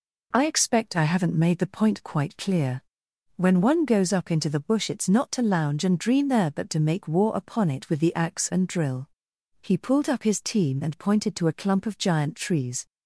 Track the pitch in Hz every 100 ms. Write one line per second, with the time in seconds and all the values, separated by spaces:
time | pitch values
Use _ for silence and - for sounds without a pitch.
0 | _ _ _ 233 311 - - 226 220 170
1 | 151 180 170 165 170 175 180 - 214 196
2 | - 156 139 - - 180 135 131 _ _
3 | _ _ _ - 185 185 214 330 285 214
4 | 185 190 - 165 151 147 - 220 - 113
5 | - 208 - - 226 180 147 147 190 175
6 | 220 262 285 247 160 - 190 160 156 175
7 | - 160 220 202 - 233 180 131 - 147
8 | 165 185 165 - - 180 185 180 147 127
9 | 139 _ _ _ _ _ - 180 - 277
10 | 302 247 220 202 - 220 156 135 156 -
11 | 202 208 214 - 165 - 196 196 220 196
12 | 196 160 143 - - 165 123 123 - _